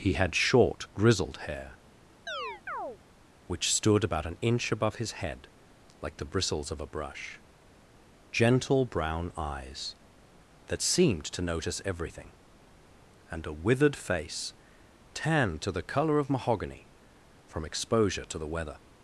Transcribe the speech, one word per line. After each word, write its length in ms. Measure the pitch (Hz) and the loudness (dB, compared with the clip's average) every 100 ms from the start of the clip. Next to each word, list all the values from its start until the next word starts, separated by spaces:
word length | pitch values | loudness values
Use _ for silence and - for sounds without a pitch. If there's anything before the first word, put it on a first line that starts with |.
He 120 | 98 | 2
had 200 | 90 90 | 2 2
short 540 | - - 127 98 - - | 2 6 6 6 2 -10
grizzled 420 | - 110 107 73 - | 4 4 6 0 -6
hair, 320 | - 71 67 - - - - - - 605 466 403 762 523 339 196 - - - - | -10 -10 -12 -18 -20 -20 -20 -14 -10 -8 -8 -10 -10 -8 -8 -12 -20 -20 -20 -20
which 260 | - 110 - | -8 -4 0
stood 320 | - 107 104 | 2 4 4
about 220 | 101 82 | 4 -2
an 140 | 82 85 | -4 -2
inch 300 | 117 120 - | 0 0 0
above 240 | 110 110 | 0 -2
his 260 | - 110 - | -2 -8 -6
head 260 | 85 64 - - - - - - | -8 -8 -16 -20 -20 -20 -20 -10
like 160 | 76 - | -10 -8
the 80 | |
bristles 460 | 69 95 - 82 71 | -4 -2 -2 -4 -6
of 100 | 71 | -8
a 60 | 73 | -8
brush, 520 | 78 71 - - - - - - - - - - - - | -8 -8 -10 -14 -16 -20 -20 -20 -20 -20 -20 -20 -20 -8
gentle 540 | - 117 127 - 135 127 | 4 6 6 4 2 2
brown 440 | 90 78 82 87 - | 0 0 -2 -4 -4
eyes, 580 | 76 69 65 69 - - - - - - - - - | -6 -6 -10 -12 -12 -12 -20 -20 -20 -20 -20 -20 -6
that 140 | 90 | -2
seemed 440 | - - 180 85 | 0 4 4 4
to 160 | - - | -4 -4
notice 400 | 87 82 87 - | -2 -2 -4 -4
everything, 460 | 98 85 80 - 78 - - - - - - - - - - | -6 -4 -6 -8 -18 -20 -20 -20 -20 -20 -20 -20 -20 -20 -10
and 160 | 85 | -8
a 60 | 78 | -8
withered 460 | 78 90 127 147 143 | -2 2 4 4 2
face, 560 | - 87 78 - - - - - - - - | -2 -2 -2 -8 -10 -12 -20 -20 -20 -20 -16
tanned 460 | - 151 160 110 78 | -6 2 4 2 0
to 80 | 101 | -2
the 120 | 90 | -4
colour 340 | - 135 156 147 | -2 0 2 2
of 120 | 139 | 2
mahogany 580 | 139 - 107 78 65 - - - - - - | 0 2 0 -2 -10 -18 -20 -20 -20 -20 -20
from 200 | - 85 | -12 -8
exposure 580 | 78 - - 113 101 - - | -6 -6 0 4 4 0 -8
to 120 | 85 | -8
the 80 | 78 | -4
weather. 300 | 82 76 - - - | -4 -6 -10 -20 -20